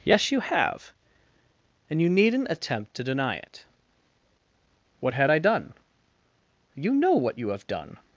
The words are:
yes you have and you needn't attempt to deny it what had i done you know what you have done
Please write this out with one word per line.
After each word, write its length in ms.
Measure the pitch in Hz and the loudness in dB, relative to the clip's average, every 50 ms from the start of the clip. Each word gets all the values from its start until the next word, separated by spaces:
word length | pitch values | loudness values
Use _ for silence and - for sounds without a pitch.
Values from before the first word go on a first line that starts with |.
| _ | _
yes 280 | - - 208 - - | 4 4 4 4 0
you 80 | 277 262 | -2 -2
have 520 | 202 - - 165 113 - - - - - _ _ _ _ _ _ _ _ _ _ _ _ _ _ _ _ _ _ _ _ | -2 -2 0 0 0 0 -2 -8 -16 -20 _ _ _ _ _ _ _ _ _ _ _ _ _ _ _ _ _ _ _ _
and 120 | 151 160 | -2 0
you 80 | 170 175 | 2 4
needn't 380 | 180 190 208 226 240 262 269 - | 4 4 4 4 2 0 -2 -4
attempt 440 | 165 - - - 131 107 107 _ _ | -6 -6 -4 -6 -6 -6 -6 _ _
to 80 | - 123 | -8 -6
deny 320 | 131 131 139 135 123 95 | -4 -2 -2 -2 -2 -4
it 300 | - - _ - - - _ _ _ _ _ _ _ _ _ _ _ _ _ _ _ _ _ _ _ _ _ _ _ _ _ _ _ | -6 -10 _ -20 -20 -20 _ _ _ _ _ _ _ _ _ _ _ _ _ _ _ _ _ _ _ _ _ _ _ _ _ _ _
what 140 | - 127 117 | -4 -4 0
had 180 | 135 139 143 | 2 2 2
i 80 | 151 | 2
done 360 | 160 160 202 226 151 82 - - _ _ _ _ _ _ _ _ _ _ _ _ _ _ _ _ _ _ _ _ | 2 2 0 0 0 -4 -10 -18 _ _ _ _ _ _ _ _ _ _ _ _ _ _ _ _ _ _ _ _
you 180 | 139 147 208 269 | -6 -2 0 0
know 200 | 277 320 381 349 | 2 4 4 2
what 260 | 170 127 113 - | 2 2 0 -2
you 120 | 120 117 104 | -4 -4 -4
have 180 | 101 98 - | -4 -6 -6
done 300 | - 101 85 73 76 80 - _ _ _ | -8 -8 -8 -8 -12 -18 -20 _ _ _